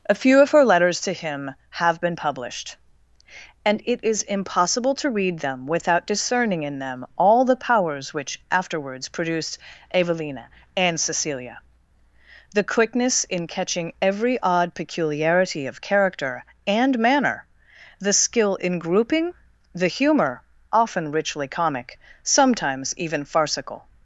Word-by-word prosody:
A 205 - +5
few 265 +6 +7
of 285 - +6
her 300 -2 +7
letters 175 -5 +4
to 195 - -2
him 140 -5 -7 0.2
have 170 -1 0
been 175 -1 -1
published; 140 -6 -6 0.9
and 210 0 +2
it 240 +1 -2
is 220 -1 +1
impossible 200 +6 0
to 295 +1 -2
read 190 -6 -1
them 135 -3 -6
without 170 +2 0
discerning 210 -4 0
in 145 -1 -7
them 130 -2 -8
all 230 +6 +6
the 260 -1 +2
powers 160 - 0
which 150 -3 -7
afterwards 150 -7 -3
produced 165 -2 -4 0.3
Evelina 165 -6 -2 0.3
and 180 -4 +2
Cecilia, 145 -6 -2 0.9
the 205 +1 +1
quickness 245 +5 +2
in 180 -2 -5
catching 175 0 -4
every 215 +6 +1
odd 175 -2 +1
peculiarity 160 -1 -1
of - - -12
character 190 -10 0 0.2
and 245 +6 +2
manner, 245 +5 +2 0.5
the 200 0 0
skill 205 -1 +4
in 180 -1 -3
grouping, 235 - 0 0.4
the 180 0 +1
humor, 285 - +1 0.3
often 200 -8 +1
richly 150 -2 -3
comic, 140 -5 -4 0.2
sometimes 190 - +3
even 160 -4 -4
farcical. 150 +1 -2
180 Hz, 130 wpm, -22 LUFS, 155-220 Hz, 0.9 s, few